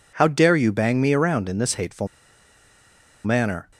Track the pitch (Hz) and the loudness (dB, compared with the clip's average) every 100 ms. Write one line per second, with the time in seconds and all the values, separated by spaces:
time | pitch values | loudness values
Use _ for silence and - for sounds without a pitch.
0 | _ - 156 143 165 170 113 101 113 127 | _ 0 0 4 2 4 2 0 0 0
1 | 139 143 165 143 92 95 123 - 87 - | 0 0 0 -2 -4 -4 -4 -4 -8 -6
2 | 101 _ _ _ _ _ _ _ _ _ | -8 _ _ _ _ _ _ _ _ _
3 | _ _ 104 120 113 87 - | _ _ -2 0 0 -4 -8